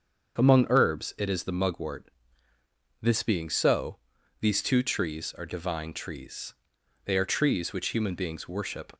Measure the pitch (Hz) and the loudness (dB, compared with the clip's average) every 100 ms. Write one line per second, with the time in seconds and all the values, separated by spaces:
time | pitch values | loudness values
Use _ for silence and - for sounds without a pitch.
0 | _ _ _ - 135 131 - 131 98 78 | _ _ _ 4 8 8 6 4 4 0
1 | - - 98 92 - 90 95 82 78 71 | -6 -4 -2 -2 -2 0 0 0 -6 -6
2 | - _ _ _ _ _ _ _ _ _ | -12 _ _ _ _ _ _ _ _ _
3 | 110 113 - 92 82 - 151 101 69 - | 0 2 2 0 0 0 2 2 -2 -10
4 | _ _ _ _ 107 101 - 127 127 - | _ _ _ _ 0 0 2 0 2 -2
5 | 85 78 - - 82 87 90 82 80 78 | -2 -2 -8 -10 -8 -6 -4 -4 -6 -8
6 | - 71 67 - - _ _ _ _ _ | -8 -10 -10 -12 -14 _ _ _ _ _
7 | - 95 95 - 147 98 85 95 - 113 | -2 0 0 2 2 2 -2 -6 -2 -2
8 | 107 90 90 80 - 90 98 - - | -2 -2 -4 -6 -6 -6 -6 -8 -12